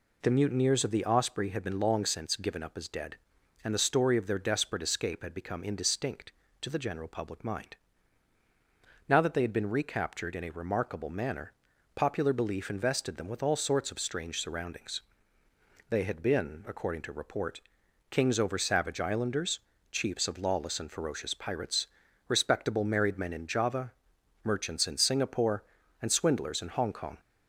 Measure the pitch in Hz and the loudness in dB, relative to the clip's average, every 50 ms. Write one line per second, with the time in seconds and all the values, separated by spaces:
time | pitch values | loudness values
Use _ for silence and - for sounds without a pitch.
0 | _ _ _ _ - 123 123 135 143 139 120 127 127 131 135 127 - 113 107 107 | _ _ _ _ 0 2 4 4 4 4 2 2 4 4 4 4 2 2 2 0
1 | 92 101 113 123 123 - - - 101 101 95 107 87 95 95 95 104 110 113 107 | 2 4 4 4 2 2 -2 -2 -2 -2 -2 -4 -4 -2 -2 2 2 2 2 2
2 | 101 - - 85 80 - - - 98 101 87 85 80 80 _ 87 80 - - 80 | 2 0 -2 -4 -4 -6 -6 -2 -2 -4 -4 -4 -8 -8 _ -10 -12 -8 -8 -8
3 | 76 78 - - _ _ _ _ _ _ _ _ - 113 107 104 - - - 135 | -8 -8 -12 -18 _ _ _ _ _ _ _ _ -4 -2 0 2 2 4 4 4
4 | 127 131 123 117 98 98 101 95 92 110 107 - - - - 95 80 - - - | 4 6 4 4 2 0 -2 -2 0 0 0 0 0 -2 -2 -4 -2 -2 -2 0
5 | - 98 82 - - 87 82 95 - - 92 85 85 101 104 92 90 - - - | -2 -4 -4 -6 -10 -10 -10 -10 -8 -8 -8 -6 -4 -4 -4 0 0 0 0 0
6 | - 135 - - - - _ _ _ _ _ _ - 127 147 156 127 113 85 80 | -2 -4 -4 -8 -16 -20 _ _ _ _ _ _ -8 -6 -6 -4 -4 -4 -4 -6
7 | 80 80 - - 80 92 82 - - 113 104 80 - - - _ _ _ _ _ | -8 -8 -8 -8 -8 -8 -10 -8 -6 -4 -4 -4 -8 -12 -20 _ _ _ _ _
8 | _ _ _ _ _ _ _ _ _ _ _ _ _ _ _ _ _ - - - | _ _ _ _ _ _ _ _ _ _ _ _ _ _ _ _ _ -20 -20 -20
9 | _ - 139 151 165 165 - 147 123 113 101 117 104 101 110 139 151 - - 110 | _ 6 6 6 6 6 4 4 2 4 2 2 2 2 0 0 -2 0 -2 -2
10 | 87 - - - - 87 92 90 87 82 78 85 85 90 98 113 123 - - 80 | -2 -2 -4 -6 -6 -6 -6 -6 -8 -6 -8 -8 -2 0 0 0 0 -2 -4 -8
11 | 78 73 82 95 117 135 98 73 - - _ _ _ _ _ _ _ _ _ - | -8 -6 -4 -4 -4 -4 -4 -6 -8 -12 _ _ _ _ _ _ _ _ _ 2
12 | 143 143 - - 147 139 135 120 120 104 98 95 - - 104 95 101 127 139 - | 2 2 2 2 2 2 4 2 0 0 0 -4 -4 -4 -4 0 0 0 0 0
13 | - - 82 - 80 92 120 - 135 143 156 - - - 139 139 135 - 110 - | -4 -6 -8 -6 -8 -8 -6 -2 0 0 0 0 2 2 2 2 0 -2 -6 -6
14 | - - - 90 82 85 78 - - 80 80 85 87 87 80 - - - - - | -6 -4 -4 -6 -6 -4 -6 -4 -4 -4 -4 -4 -4 -6 -10 -12 -12 -10 -10 -10
15 | _ _ _ _ _ _ _ _ _ _ _ _ _ _ _ - _ _ 117 107 | _ _ _ _ _ _ _ _ _ _ _ _ _ _ _ -20 _ _ 0 0
16 | 92 92 82 80 82 117 143 127 85 71 76 78 98 117 104 - - 95 85 78 | 2 0 -4 0 2 4 4 4 2 -2 -8 -12 -12 -12 -10 -4 -2 -2 -2 -4
17 | - - 71 76 76 - - 107 90 85 - - _ - _ _ _ _ _ _ | -6 -8 -10 -10 -10 -6 -4 -4 -4 -4 -6 -10 _ -20 _ _ _ _ _ _
18 | _ _ - 147 131 127 117 107 110 92 95 92 - - 104 90 87 92 85 - | _ _ 2 4 4 4 4 4 2 2 2 -2 0 2 2 2 2 0 -4 -2
19 | 85 87 104 113 123 123 123 147 170 180 - - _ _ _ _ _ _ - - | -2 0 0 0 -2 -2 -2 -2 -2 -2 -6 -6 _ _ _ _ _ _ -6 -2
20 | - 104 90 - - - 80 90 95 92 95 85 76 78 - - 85 76 - - | -2 -2 -2 -2 -4 -4 -2 0 0 2 2 2 0 -4 -6 -6 -6 -8 -6 -4
21 | 80 78 73 - - 71 - _ - 110 92 78 - - - - - _ _ _ | -4 -4 -4 -6 -4 -6 -6 _ -4 -4 -4 -4 -4 -2 -2 -2 -2 _ _ _
22 | _ _ _ _ _ _ 127 - - - 127 - - - 107 107 104 107 107 107 | _ _ _ _ _ _ 2 2 6 6 4 4 4 0 2 2 2 4 4 4
23 | 104 101 95 92 95 85 85 80 82 82 - 113 113 123 123 131 127 120 _ _ | 4 4 2 0 -4 -4 -4 -8 -8 -2 0 0 0 2 0 -2 -6 -6 _ _
24 | _ _ _ _ _ _ _ _ _ 110 104 95 - - 82 - - - 76 - | _ _ _ _ _ _ _ _ _ -2 0 0 -2 -6 -2 -2 -2 -2 2 0
25 | - - 131 135 131 123 - - 117 113 104 104 - _ _ _ _ _ _ _ | 2 2 4 2 2 0 2 2 4 4 2 0 -4 _ _ _ _ _ _ _
26 | - 113 - - - 165 143 95 71 76 78 - 90 85 - - 127 107 90 - | -2 0 0 4 4 4 4 4 0 -4 -4 -6 -6 -4 0 0 0 0 -2 -6
27 | - 76 69 - _ _ _ _ _ | -8 -10 -10 -14 _ _ _ _ _